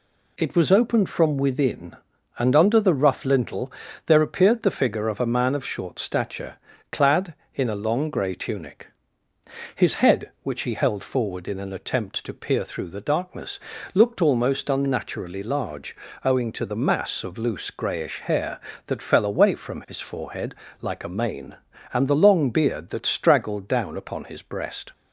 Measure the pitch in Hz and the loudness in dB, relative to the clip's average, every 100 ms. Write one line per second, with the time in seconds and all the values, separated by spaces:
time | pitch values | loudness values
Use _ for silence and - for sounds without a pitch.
0 | _ _ _ - 160 180 143 196 247 226 | _ _ _ -4 0 2 6 4 6 2
1 | 190 - 156 139 139 127 135 - 87 - | 2 2 2 4 0 2 0 0 -12 -14
2 | _ _ _ - 123 139 196 220 196 139 | _ _ _ 0 4 6 6 4 4 4
3 | 143 - 131 135 120 95 127 - - - | 2 2 0 2 0 -4 -6 -10 -18 -16
4 | - 156 151 - 190 233 196 - 127 104 | 4 4 4 4 4 4 0 0 -2 0
5 | 110 104 120 120 127 139 - - 92 - | -2 0 0 2 0 -2 -6 -8 -8 -8
6 | - 131 117 - 65 - _ - _ - | -4 -2 -2 -8 -10 -12 _ -20 _ 2
7 | 139 156 190 - _ - 120 104 110 120 | 2 2 -2 -16 _ -4 -2 0 0 0
8 | 151 123 95 92 - 104 73 - - _ | 0 -2 -2 -4 -6 -6 -8 -16 -20 _
9 | _ _ _ _ - - - - 170 - | _ _ _ _ -20 -16 -16 0 2 6
10 | 254 139 - _ - 123 127 107 135 104 | 4 4 0 _ -6 -4 -4 0 0 0
11 | - 135 107 90 90 98 98 95 - 127 | -4 -2 -2 -4 -6 -6 -6 -8 -4 -4
12 | 113 - - - - 127 95 - 92 95 | -4 -8 -10 -12 -2 -2 -2 -8 -8 -6
13 | 104 156 180 - 69 - - - - 185 | -2 -2 -2 -12 -10 -12 -14 -16 -4 2
14 | 240 - 160 123 123 135 - 139 139 127 | 2 4 2 4 2 0 -2 0 0 -2
15 | - 117 90 95 104 143 98 73 - - | -4 -8 -8 -8 -4 -4 -4 -8 -12 -16
16 | - - 131 131 117 - 107 107 156 156 | -20 -4 0 0 0 -4 -4 -2 0 0
17 | - - 95 101 117 95 - - 107 85 | -2 -6 -8 -4 -4 -4 -8 -6 -4 -4
18 | 78 - - 147 73 - - - - 127 | -6 -8 -2 -2 -2 -8 -14 -18 -6 -6
19 | - 131 104 113 208 - - 80 - - | 2 2 2 2 2 2 -8 -10 -10 -14
20 | - 82 78 92 120 - - - 107 92 | -10 -8 -8 -6 -6 -8 -20 -8 -8 -6
21 | 92 95 117 71 67 - _ - - 123 | -6 -2 -4 -4 -12 -18 _ -20 -4 0
22 | 135 147 202 185 139 151 147 76 85 113 | 2 6 6 6 2 2 0 -2 -6 -6
23 | - - 175 139 107 104 98 127 92 85 | -4 0 4 4 2 -8 -2 -2 -2 -8
24 | - 85 76 80 - 98 80 - - _ | -8 -10 -8 -14 -10 -8 -6 -8 -14 _
25 | _ | _